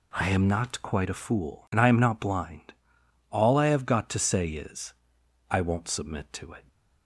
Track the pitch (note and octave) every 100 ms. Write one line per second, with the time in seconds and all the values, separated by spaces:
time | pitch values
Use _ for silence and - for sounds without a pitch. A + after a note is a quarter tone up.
0 | _ - F2 F#2+ G2 G2+ B2 - - G2+
1 | F#2 F#2 - A2+ D2+ - _ G#2+ B2 A#2
2 | A#2+ A2 G2+ F#2+ E2 D#2 - - _ _
3 | _ _ _ A2 A2 C#3+ D3+ D3 B2+ A#2
4 | - - - G2+ E2+ D#2 - - - _
5 | _ _ _ _ _ F#2+ E2+ E2+ - -
6 | D2+ D2+ - - - - _ _ _ _